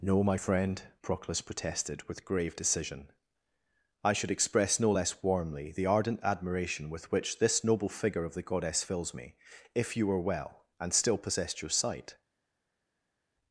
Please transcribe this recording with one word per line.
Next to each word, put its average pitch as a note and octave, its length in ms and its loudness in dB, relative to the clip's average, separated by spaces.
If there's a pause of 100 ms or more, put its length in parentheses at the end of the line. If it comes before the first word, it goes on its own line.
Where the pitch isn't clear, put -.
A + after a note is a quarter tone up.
"No, F#2+ 200 4
my G2 120 4
friend," F#2+ 480 0 (220)
Proclus - 380 -4
protested - 600 -6
with - 200 -10
grave F2 320 -2
decision. C#2+ 560 -4 (920)
"I G#2 80 6
should G#2+ 180 0
express - 480 2
no A2 140 6
less F#2 320 0
warmly E2 500 0
the F#2 140 0
ardent G#2+ 340 2
admiration F2+ 720 -2
with E2 200 -8
which - 280 0
this - 260 2
noble G#2 240 2
figure F2+ 340 -2
of D#2+ 120 -6
the F2+ 80 -6
goddess E2+ 400 -2
fills F2 340 -4
me B1 220 -14 (360)
if - 240 0
you A2 120 2
were F#2+ 120 2
well E2+ 460 -4 (140)
and F2+ 120 -4
still - 240 4
possessed - 460 -4
your E2 80 -8
sight. - 460 -4 (1400)